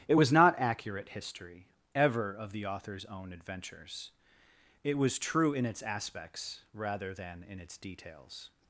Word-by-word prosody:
It 150 - +6
was 155 -3 +7
not 170 +2 +10
accurate 115 -5 -3
history, 90 -3 -12 0.3
ever 115 -8 +3
of 110 -1 -11
the 105 -1 -7
author's 100 +1 -8
own 95 -4 -13
adventures. 90 +1 -11 0.7
It 145 0 0
was 135 -3 +2
true 160 -2 +2
in 125 -3 0
its 110 -4 -6
aspects, - - -7
rather 100 -3 -5
than 90 -3 -12
in 100 -2 -13
its 85 0 -14
details. 85 -8 -14
100 Hz, 150 wpm, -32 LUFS, 95-125 Hz, 0.7 s, not